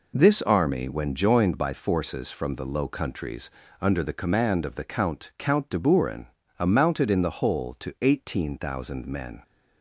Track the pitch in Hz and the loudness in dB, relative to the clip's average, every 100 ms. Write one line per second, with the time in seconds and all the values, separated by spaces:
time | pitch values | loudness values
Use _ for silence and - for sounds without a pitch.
0 | _ 127 180 208 - 101 78 65 65 69 | _ 6 6 6 2 4 4 0 -4 -2
1 | 73 67 98 120 98 73 71 69 - 82 | -2 0 4 4 4 0 -4 -4 -2 -2
2 | 71 67 64 - 71 65 67 71 69 - | -2 -8 -10 -6 -6 -4 -4 -4 -4 -4
3 | 73 - 60 57 - - - _ 98 85 | -6 -6 -10 -10 -12 -18 -20 _ 0 0
4 | 73 - 90 104 117 90 73 71 71 - | -2 -4 0 0 2 0 -2 -8 -8 -2
5 | 95 73 - - - 143 139 90 107 180 | -2 -2 -12 -8 -2 -2 -2 -2 2 2
6 | 67 55 60 _ _ _ 90 113 160 160 | 2 -6 -14 _ _ _ 2 4 4 2
7 | 120 95 87 - 123 78 62 62 - - | 2 2 2 0 0 0 -4 -10 -12 -2
8 | 131 143 - 101 78 71 73 67 64 67 | 0 0 -2 -4 -4 -4 -6 -6 -6 -8
9 | 64 69 62 55 _ _ _ _ | -6 -8 -8 -14 _ _ _ _